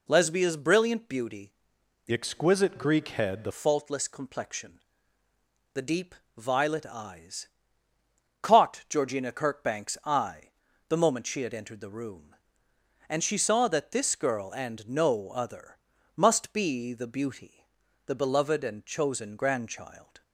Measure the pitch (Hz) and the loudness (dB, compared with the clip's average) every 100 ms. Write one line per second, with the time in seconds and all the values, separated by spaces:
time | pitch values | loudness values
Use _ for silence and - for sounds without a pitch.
0 | - 156 156 175 180 156 139 208 233 226 | 6 4 4 2 0 0 4 4 4 -2
1 | 226 131 113 107 101 _ _ _ _ _ | -4 -4 -4 -8 -16 _ _ _ _ _
2 | - 117 - - 160 190 190 - 147 156 | -2 -2 -2 0 2 4 2 0 2 2
3 | 151 - 101 95 107 - 156 147 - 139 | 0 -2 -2 -2 -8 -2 0 0 -2 -6
4 | - - 131 - - - 104 87 _ _ | -6 -8 -10 -10 -8 -12 -14 -20 _ _
5 | _ _ _ _ _ _ _ 135 131 170 | _ _ _ _ _ _ _ -8 -2 -2
6 | 185 - _ - 110 127 151 156 - 117 | -4 -20 _ -8 0 2 2 0 -6 -12
7 | 104 87 85 - - _ _ _ _ _ | -12 -16 -14 -14 -14 _ _ _ _ _
8 | _ _ _ _ - 220 165 - - 151 | _ _ _ _ 6 8 8 -2 -4 -2
9 | 131 135 127 - 151 - 127 107 101 - | 0 -2 -4 -2 -2 0 -4 -4 -8 -8
10 | 151 143 104 78 - _ _ _ _ 165 | 0 0 0 -8 -20 _ _ _ _ 4
11 | 165 127 113 147 117 110 104 107 104 107 | 4 2 -6 -6 -6 -8 -12 -14 -12 -10
12 | 113 90 73 _ _ _ _ _ _ _ | -10 -12 -20 _ _ _ _ _ _ _
13 | - 160 - 208 - 220 247 156 - 240 | -6 -4 -2 0 2 4 4 0 0 -2
14 | 277 - 139 107 95 113 127 110 104 139 | -2 0 0 -2 -6 -6 -8 -8 -6 2
15 | 160 110 95 120 120 - - - _ _ | 2 2 -4 -6 -6 -8 -18 -20 _ _
16 | _ - 202 220 - 214 185 123 120 117 | _ 2 4 4 -2 -4 -2 -2 -6 -8
17 | 120 123 139 - 90 _ _ _ _ _ | -8 -4 -4 -6 -20 _ _ _ _ _
18 | - 131 135 139 147 151 127 104 - - | -6 -2 2 2 2 0 -2 -8 -10 -2
19 | 147 127 107 104 135 131 113 - 95 - | 0 -2 -8 -2 -2 0 -4 -10 -14 -18
20 | - - _ | -20 -20 _